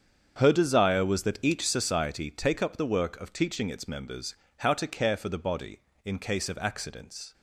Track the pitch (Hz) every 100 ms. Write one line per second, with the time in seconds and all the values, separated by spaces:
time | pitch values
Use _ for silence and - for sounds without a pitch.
0 | _ _ _ - 135 156 156 131 98 92
1 | 95 95 107 101 143 165 - 131 - 87
2 | 76 73 73 - 139 160 185 - 143 98
3 | 85 - - - 170 - 101 65 - 71
4 | 64 64 64 - _ _ 127 147 160 -
5 | 113 104 98 90 92 82 58 50 _ _
6 | 101 95 - 98 - 90 104 - - -
7 | - - - _